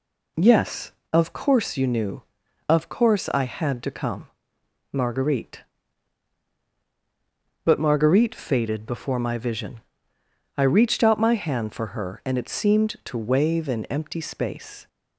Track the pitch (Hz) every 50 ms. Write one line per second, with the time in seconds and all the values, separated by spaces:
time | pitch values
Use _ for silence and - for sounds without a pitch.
0 | _ _ _ _ _ _ _ - 180 226 240 135 95 - - - - - _ _
1 | _ _ - 165 165 - _ - - - 269 233 - - - 139 131 127 120 117
2 | 107 98 - 120 _ _ _ _ _ _ _ _ _ - 165 160 - _ - -
3 | 240 226 214 196 - - - 139 131 127 - - 170 147 135 120 - 143 - -
4 | - 123 98 101 - - _ _ _ _ _ _ _ _ _ _ _ _ - 139
5 | 127 120 117 135 131 151 143 113 - _ - - - _ _ _ _ _ _ _
6 | _ _ _ _ _ _ _ _ _ _ _ _ _ _ _ _ _ _ _ _
7 | _ _ _ _ _ _ _ _ _ _ _ _ _ 170 156 - 160 151 147 143
8 | 151 151 165 208 240 220 - - - - 143 123 117 104 110 104 110 113 123 -
9 | - 139 131 123 120 120 120 117 113 120 113 107 113 - 123 113 _ _ _ _
10 | _ _ _ _ _ _ _ _ _ _ _ - 139 135 143 202 240 226 - -
11 | 226 220 220 - 220 226 240 202 - 160 135 120 110 107 - - 117 95 101 110
12 | 98 90 101 - _ 127 131 127 117 - - - - 208 208 214 220 214 - -
13 | _ - - 117 110 107 127 135 151 160 165 165 160 151 123 110 - - - 151
14 | 156 - - 165 160 - - - 127 104 - - - - - - - _ _ _
15 | _ _ _